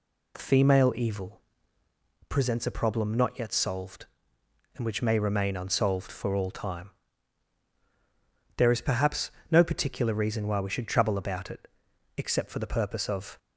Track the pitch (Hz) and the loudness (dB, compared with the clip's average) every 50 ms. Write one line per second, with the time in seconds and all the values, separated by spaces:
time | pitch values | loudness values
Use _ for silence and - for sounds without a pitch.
0 | _ _ _ _ _ _ _ - - - 139 135 135 139 139 135 131 127 - - | _ _ _ _ _ _ _ -16 0 2 4 6 6 6 6 6 6 4 2 0
1 | 120 113 101 101 95 92 - _ _ _ _ _ _ _ _ _ _ _ _ _ | -2 -2 -2 -4 -8 -10 -12 _ _ _ _ _ _ _ _ _ _ _ _ _
2 | _ _ _ _ - _ - 143 127 123 117 117 - 120 - - - 110 107 117 | _ _ _ _ -10 _ 0 0 2 2 0 -2 -2 -4 -2 0 0 2 2 2
3 | 107 107 110 117 123 - - - 117 107 - - - 104 95 95 92 92 - - | 0 0 2 2 0 0 0 -6 -8 -4 -2 -2 -2 -2 -4 -4 -6 -10 -12 -18
4 | - _ _ _ _ _ _ _ _ _ _ _ _ _ _ - 120 113 107 - | -20 _ _ _ _ _ _ _ _ _ _ _ _ _ _ -4 -4 -4 -2 0
5 | 123 117 113 110 104 104 104 104 101 101 95 92 92 95 - - 110 101 95 92 | 2 2 2 2 2 2 2 2 0 0 -2 -4 -4 -4 -2 0 2 2 2 0
6 | - - - - - 101 98 98 95 95 - - - 98 90 85 90 98 _ _ | -4 -8 -12 -6 -4 -2 0 0 -2 -2 -4 -6 -6 -6 -6 -6 -10 -14 _ _
7 | _ _ _ _ _ _ _ _ _ _ _ _ _ _ _ _ _ _ _ _ | _ _ _ _ _ _ _ _ _ _ _ _ _ _ _ _ _ _ _ _
8 | _ _ _ _ _ _ _ _ _ _ _ - 127 120 120 - - - 127 117 | _ _ _ _ _ _ _ _ _ _ _ 2 4 4 4 2 0 -2 0 2
9 | 143 147 - - - - _ - _ - 160 165 175 - 156 - - 135 - - | 0 0 0 -2 -8 -10 _ -20 _ 4 4 4 6 4 0 -4 -4 -6 -2 -2
10 | 123 113 107 107 107 107 107 113 104 107 104 101 95 98 - - 113 - - 123 | -2 0 0 0 -2 -2 -2 -4 -2 0 0 -2 -2 -2 -6 -6 -6 0 2 2
11 | 110 110 101 98 92 101 92 87 90 - - - - _ _ _ _ _ _ _ | 2 2 0 -2 -2 -4 -6 -6 -6 -10 -12 -14 -14 _ _ _ _ _ _ _
12 | _ _ _ - - - - - - - - 120 113 110 - 120 107 101 - 107 | _ _ _ -8 -6 -2 -2 -2 -2 -2 -6 -6 -4 -2 0 -2 0 -2 -2 -6
13 | - - 104 95 95 - - _ _ _ _ | -2 -2 -2 -4 -4 -10 -16 _ _ _ _